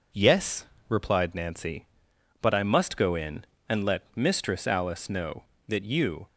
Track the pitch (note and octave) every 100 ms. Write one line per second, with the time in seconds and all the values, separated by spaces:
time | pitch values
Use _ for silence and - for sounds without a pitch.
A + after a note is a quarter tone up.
0 | _ G2+ G#2 F#3 - - - - _ A2
1 | - F#2+ F2 F2 E2+ E2 E2+ D2 - _
2 | _ _ _ _ A#2 G2+ G2+ C#3+ F#3 -
3 | G2 E2+ D#2 D2+ - _ _ G#2+ G2+ F#2+
4 | _ - D3 F#3+ - F#2 B2 F#2+ F2+ F2
5 | - F#2+ D#2+ - _ _ - G#2 G#2 D3
6 | B2+ D2+ -